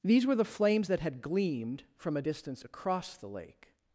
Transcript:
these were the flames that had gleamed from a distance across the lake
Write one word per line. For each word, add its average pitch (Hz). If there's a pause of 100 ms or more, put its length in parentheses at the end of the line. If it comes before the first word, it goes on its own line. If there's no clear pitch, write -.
these 240
were 269
the 220
flames 208
that 185
had 143
gleamed 143 (140)
from 151
a 143
distance 143
across -
the 101
lake - (180)